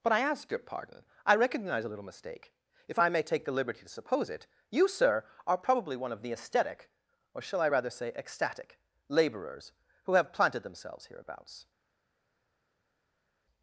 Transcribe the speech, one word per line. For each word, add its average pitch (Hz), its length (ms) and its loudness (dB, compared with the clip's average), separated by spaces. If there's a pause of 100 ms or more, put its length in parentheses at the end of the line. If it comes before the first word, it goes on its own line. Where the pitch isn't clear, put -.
"But 226 100 4
I 214 60 4
ask 285 300 -2
your - 100 -2
pardon! - 460 -12 (200)
I 208 100 8
recognize 208 500 0
a 113 40 -4
little 104 160 -8
mistake. - 480 -14 (340)
If - 100 -4
I 170 120 4
may 175 120 2
take 156 240 -2
the 147 60 -2
liberty 127 300 -2
to 92 60 -20
suppose - 420 -2
it, - 180 -10 (220)
you, 330 180 4
sir, 113 380 2 (200)
are 180 120 2
probably 190 380 0
one 123 160 -6
of 104 100 -8
the 120 100 -6
aesthetic - 580 -2 (440)
or - 80 -10
shall 185 200 -4
I 156 80 2
rather 123 240 2
say 120 180 -8
ecstatic? - 720 -8 (320)
laborers, 107 640 0 (320)
who 185 80 0
have 175 200 4
planted 143 300 2
themselves - 440 -12
hereabouts. - 580 -16 (2000)